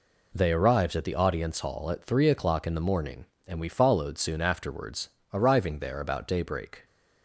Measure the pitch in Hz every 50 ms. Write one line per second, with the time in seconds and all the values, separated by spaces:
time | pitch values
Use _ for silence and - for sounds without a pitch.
0 | _ _ _ _ _ _ - 87 95 85 82 82 92 117 123 110 92 85 - 82
1 | 76 - - 85 92 95 85 82 82 82 80 - - 71 67 69 76 82 87 -
2 | - - 113 131 151 156 139 - - 90 80 78 - 90 82 80 82 92 98 87
3 | 76 69 64 - - _ _ _ _ - 85 82 82 82 - - 127 135 120 85
4 | 73 71 76 - - - 80 78 82 90 90 - - - 71 69 - - - -
5 | - - _ _ _ _ - 98 113 127 135 127 90 82 76 71 69 65 67 69
6 | 73 64 69 64 - - 92 90 82 - 73 64 50 - - - - _ _ _
7 | _ _ _ _